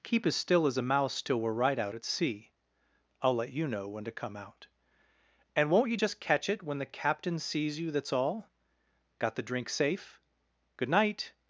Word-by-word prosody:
Keep 230 -3 +1
as 165 - +3
still 175 -4 +4
as 130 -2 -1
a - - +2
mouse 135 +2 +1
till 115 - 0
we're 115 0 0
right 130 +3 +2
out 100 -1 -2
at 115 - -10
sea. 110 -1 -1 0.7
I'll 130 -1 +4
let 120 +2 -2
you 155 +3 -2
know 100 -5 -4
when 105 +1 -9
to 115 - -7
come 115 -3 -8
out. 100 -1 -15 0.9
And 150 +1 +4
won't 230 +6 +6
you 230 - 0
just 215 -1 0
catch 150 +5 +2
it 205 0 -1
when 145 -3 -5
the 135 - -4
captain 155 +5 -1
sees 150 0 -2
you 165 -1 -3
that's 145 -2 -2
all! 150 +11 0 0.7
Got - - -1
the - - -2
drink 125 -1 -4
safe? - - -1 0.6
Good - - -3
night!" 210 +3 +3
145 Hz, 205 wpm, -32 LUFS, 120-170 Hz, 0.9 s, won't